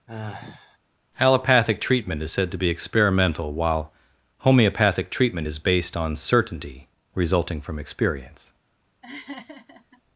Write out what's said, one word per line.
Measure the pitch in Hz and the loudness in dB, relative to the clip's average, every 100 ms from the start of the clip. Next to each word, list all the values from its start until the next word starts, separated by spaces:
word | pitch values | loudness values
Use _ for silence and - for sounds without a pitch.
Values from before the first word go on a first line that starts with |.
| - 113 107 98 - - _ _ _ _ _ - | -12 -10 -10 -12 -16 -20 _ _ _ _ _ 0
Allopathic | 131 131 - 127 113 101 | 2 2 4 2 4 -2
treatment | - 127 98 78 | 0 -2 0 -4
is | 78 | -2
said | - 90 | -2 -2
to | 85 | -2
be | 87 | -2
experimental, | 82 - 113 104 95 92 80 76 | -2 -2 2 4 4 2 0 -6
while | 76 82 80 78 _ _ _ _ _ | -2 0 0 -4 _ _ _ _ _
Homeopathic | 135 131 104 - 107 92 85 | 4 6 4 4 2 2 -4
treatment | - 127 85 78 | 0 0 0 -4
is | 76 | -2
based | 95 92 - 85 | 2 2 0 -4
on | 80 78 | -4 -4
certainty, | - 120 113 76 78 65 - _ _ - | 2 2 2 -8 -10 -14 -20 _ _ -2
resulting | 85 90 82 82 | 2 2 0 -6
from | - 78 | -6 -10
experience. | 73 - 104 69 67 - - _ _ _ _ _ 240 294 - 269 - 269 - 240 _ _ _ | -10 -2 -2 -2 -12 -20 -20 _ _ _ _ _ -16 -16 -14 -16 -16 -20 -20 -20 _ _ _